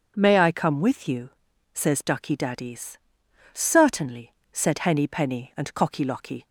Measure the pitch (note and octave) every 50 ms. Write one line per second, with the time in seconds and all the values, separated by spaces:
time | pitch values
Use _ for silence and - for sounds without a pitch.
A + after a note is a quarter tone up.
0 | _ _ _ G#3 G3+ G3+ G3+ G3 E3+ E3 E3 - - E3 D3 C#3 D#3 - C3+ -
1 | - - C3 A#2+ A#2+ C3 _ _ _ _ _ _ _ _ _ - - D#3 C#3+ -
2 | - - C#3+ B2+ - - D3+ - D3+ B2+ B2 - B2+ B2 A#2+ - - - - _
3 | _ _ _ _ _ _ _ _ _ _ _ - - - - E4 D#4 C4+ - -
4 | D#3+ B2+ A#2+ A#2+ A#2 _ _ _ _ _ _ - - E3+ D3 - - F3+ D#3+ D3
5 | D3 D3 - - D3+ C3 B2+ A#2+ B2 - _ - D3 - _ - F#3+ D3+ - -
6 | D3 C3 B2+ - - - C3 B2 _ _